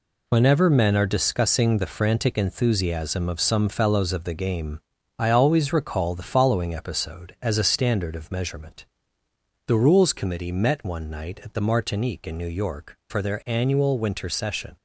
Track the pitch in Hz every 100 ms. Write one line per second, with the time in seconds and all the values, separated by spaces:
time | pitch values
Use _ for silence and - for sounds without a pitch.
0 | _ _ _ 117 127 143 180 139 107 101
1 | 101 101 - - 107 - 117 107 92 -
2 | 107 113 127 - 95 - 120 104 92 82
3 | 80 95 87 85 - 107 104 - 110 104
4 | 90 90 87 80 95 90 76 73 _ _
5 | _ - 113 120 143 165 143 165 - 98
6 | 87 90 - 131 131 101 85 82 - -
7 | - 87 85 - 120 107 101 - 123 110
8 | 85 82 78 92 90 82 76 - - _
9 | _ _ _ _ _ _ - 113 127 190
10 | 185 - 98 87 87 90 113 151 92 85
11 | 78 78 78 - - - 104 117 - 101
12 | 123 92 - 82 85 85 101 73 - -
13 | _ 107 98 104 - 117 127 139 139 127
14 | 107 98 - - 107 - - -